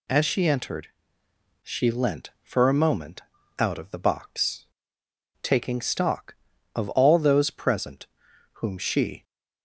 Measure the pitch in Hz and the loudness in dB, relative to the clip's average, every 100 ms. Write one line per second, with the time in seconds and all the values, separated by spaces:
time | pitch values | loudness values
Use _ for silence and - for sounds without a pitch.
0 | - 135 156 - 175 139 - 78 - _ | 2 0 0 0 0 0 -2 -10 -10 _
1 | _ _ _ _ _ _ - - 120 117 | _ _ _ _ _ _ -14 -2 0 2
2 | 123 80 - _ _ 127 131 139 160 101 | -2 -4 -12 _ _ 2 2 4 2 0
3 | 76 - _ _ _ - 110 82 82 90 | -6 -14 _ _ _ -2 -2 -2 -8 -2
4 | 95 78 - - - - _ _ _ _ | 0 0 -8 -6 -6 -6 _ _ _ _
5 | _ _ _ _ - 127 - 123 - - | _ _ _ _ 0 0 0 -6 -4 -2
6 | 180 - - - _ _ _ - 101 - | -2 -2 -8 -20 _ _ _ -6 -2 4
7 | 139 170 147 143 143 - - 104 - - | 6 6 4 4 2 -2 -2 -2 -6 -14
8 | - _ _ _ _ - 107 92 - 143 | -20 _ _ _ _ -8 -6 -4 -4 -2
9 | 107 76 _ _ _ _ | -2 -6 _ _ _ _